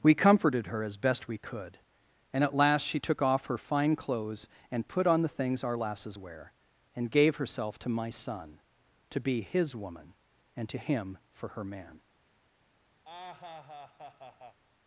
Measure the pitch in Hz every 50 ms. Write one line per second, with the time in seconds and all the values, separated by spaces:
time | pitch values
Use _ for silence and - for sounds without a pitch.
0 | - 156 151 - - 196 208 202 - 151 123 123 107 - 117 110 110 107 101 101
1 | 107 131 131 - - - 113 101 - - - 110 95 87 - - _ _ _ _
2 | _ _ _ _ _ _ - 135 143 139 143 139 143 147 147 147 - - - 147
3 | - - 156 - 143 131 131 135 - - 127 110 - - 147 143 143 151 156 147
4 | - - 127 113 107 107 110 104 - _ - - - _ 123 117 113 - - 185
5 | 180 180 165 165 165 147 - - 131 127 127 120 - 123 120 117 113 107 107 -
6 | - 110 98 101 95 90 82 78 73 - _ _ _ _ _ _ _ _ _ 120
7 | 120 113 117 147 147 160 151 - 139 - - - 113 107 - - - 127 113 117
8 | 113 117 120 - - 135 110 95 82 76 76 - _ _ _ _ _ _ _ _
9 | _ _ - 139 117 135 127 117 101 - - 185 175 147 - 113 101 92 85 82
10 | - 80 - _ _ _ _ _ _ _ _ 120 113 - - 107 - - 147 120
11 | 98 95 95 - _ _ _ - - 107 - 117 104 98 101 98 87 78 - -
12 | _ _ _ _ _ _ _ _ _ _ _ _ _ _ _ _ _ _ _ _
13 | _ 160 170 175 185 180 165 - 175 170 165 156 139 143 151 143 139 135 _ _
14 | 156 139 - _ 139 127 120 _ 127 117 107 _ _ _ _ _ _